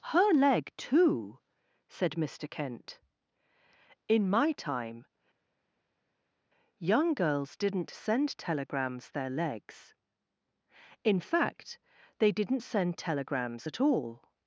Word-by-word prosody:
"Her 375 Hz, +4 st, +5 dB
leg, 275 Hz, -3 st, +4 dB
too," 130 Hz, -, +2 dB, 0.5 s
said -, -, -3 dB
Mister 155 Hz, -1 st, -4 dB
Kent. 140 Hz, -5 st, -8 dB, 1.1 s
"In 220 Hz, -2 st, +4 dB
my 230 Hz, +11 st, +4 dB
time, 120 Hz, -, -6 dB, 1.7 s
young 235 Hz, -, +3 dB
girls 145 Hz, -, -1 dB
didn't 195 Hz, -4 st, -2 dB
send 265 Hz, +7 st, -1 dB
telegrams 135 Hz, -5 st, -4 dB
their 135 Hz, -2 st, -4 dB
legs. 165 Hz, +6 st, -6 dB, 1.1 s
In 200 Hz, -5 st, +4 dB
fact, 340 Hz, -, -1 dB, 0.4 s
they 210 Hz, -2 st, +5 dB
didn't 235 Hz, +7 st, -1 dB
send 195 Hz, -8 st, -1 dB
telegrams 135 Hz, -5 st, -3 dB
at 155 Hz, -, -7 dB
all." 135 Hz, -, 0 dB
175 Hz, 100 wpm, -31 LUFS, -, 1.7 s, Her